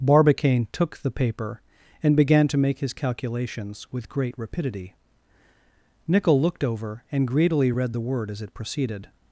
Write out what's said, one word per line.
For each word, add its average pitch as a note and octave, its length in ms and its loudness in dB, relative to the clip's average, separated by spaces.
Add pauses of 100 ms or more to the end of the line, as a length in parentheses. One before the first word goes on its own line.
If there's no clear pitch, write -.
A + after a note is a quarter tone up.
Barbicane C#3 680 4
took - 260 -4
the C3+ 140 -4
paper, A2+ 500 -4 (400)
and D3+ 140 4
began D3+ 320 6
to C#3+ 100 0
make C#3 220 2
his C3+ 140 -4
calculations A#2+ 960 -6
with B2 180 -8
great C3 280 -4
rapidity. A2 580 -6 (1120)
Nicholl E3 340 4
looked E3+ 220 -2
over A2 480 -6
and C3+ 160 0
greedily C#3+ 440 2
read B2 240 -2
the A#2+ 80 -4
word A#2 300 -4
as G#2 120 -10
it G#2 120 -12
proceeded. A2 540 -6 (240)